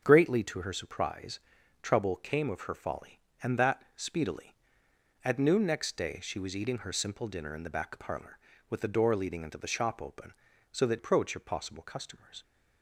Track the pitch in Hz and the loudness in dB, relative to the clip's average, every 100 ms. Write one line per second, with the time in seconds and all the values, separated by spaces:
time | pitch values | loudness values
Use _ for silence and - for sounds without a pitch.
0 | - 151 151 123 104 95 92 90 - - | 12 10 10 0 -2 -6 -6 -8 -10 -2
1 | 78 82 - - _ _ _ _ - 117 | -2 -2 -12 -14 _ _ _ _ 2 2
2 | 101 90 - 147 147 92 - - - - | 2 -4 -2 -2 -2 -6 -6 -6 -4 -6
3 | - - _ _ 123 123 127 - - - | -10 -20 _ _ -2 4 2 2 -12 -10
4 | - 170 113 71 - _ _ _ _ _ | -6 -2 -2 -4 -12 _ _ _ _ _
5 | _ _ 127 127 139 202 190 151 - - | _ _ -2 2 4 4 2 0 -4 -4
6 | 82 71 - 104 95 98 110 123 95 - | -4 -4 -8 -6 -6 -4 -4 -4 -4 -4
7 | 107 - 117 92 76 78 85 78 80 - | -4 -6 -8 -6 -8 -8 -6 -6 -6 -10
8 | - 82 - - _ - _ 110 110 110 | -8 -8 -8 -20 _ -20 _ -4 0 2
9 | 113 104 95 85 80 78 - - 117 - | 4 2 -2 -4 -8 -10 -6 -2 -2 -4
10 | 69 - - - _ _ _ - 127 113 | -12 -12 -18 -20 _ _ _ -2 0 0
11 | - 185 98 - - 80 - - - - | 2 2 2 -8 -6 -6 -6 -14 -12 -12
12 | - - - - _ _ _ _ | -12 -18 -20 -20 _ _ _ _